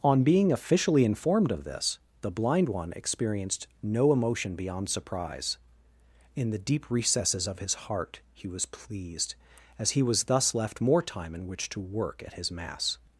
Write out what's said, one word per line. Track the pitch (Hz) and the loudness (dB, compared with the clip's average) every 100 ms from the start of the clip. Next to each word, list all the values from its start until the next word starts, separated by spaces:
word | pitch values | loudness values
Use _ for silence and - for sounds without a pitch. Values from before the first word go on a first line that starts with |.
On | 143 135 | 6 6
being | 131 185 196 | 6 6 6
officially | 120 - 175 - 151 | 2 4 2 6 6
informed | 113 104 156 214 165 | 6 4 2 4 2
of | 82 | 0
this, | 67 65 - - _ _ | -4 -4 -4 -6 _ _
the | 101 | -6
blind | 90 117 170 160 | 0 2 2 2
one | 98 87 | 0 -6
experienced | - - - 113 104 95 - - _ | -6 -6 -2 -2 -2 -4 -6 -10 _
no | 104 113 143 | -2 4 4
emotion | 131 117 117 98 | 4 2 -2 -4
beyond | 87 92 90 98 | -6 -6 -4 -4
surprise. | - - 92 82 65 - - _ _ _ _ _ _ - | -6 -6 -6 -6 -6 -8 -8 _ _ _ _ _ _ -12
In | - 117 | -4 -2
the | 107 | -2
deep | 98 147 - | 0 -2 0
recesses | 120 113 123 101 95 95 | 0 2 0 0 -2 -4
of | 95 | -6
his | 98 | -6
heart | - - 101 82 - _ | -6 -4 -4 -4 -10 _
he | - 95 | -12 -10
was | 92 - | -6 -8
pleased, | - - 104 87 82 - - - - - - | -10 -10 -10 -8 -6 -6 -8 -18 -20 -20 -4
as | 110 | 0
he | 139 | 2
was | 123 107 | 2 2
thus | - 131 - | 2 2 2
left | 117 110 - | 0 -4 0
more | 117 165 | 4 4
time | 170 92 82 | 2 -8 -8
in | 82 90 | -8 -10
which | 95 - | -8 -8
to | 107 | -8
work | 92 104 92 - - | -6 -4 -4 -6 -14
at | |
his | - 87 | -8 -8
Mass. | 85 73 69 - - - | -6 -8 -4 -4 -4 -12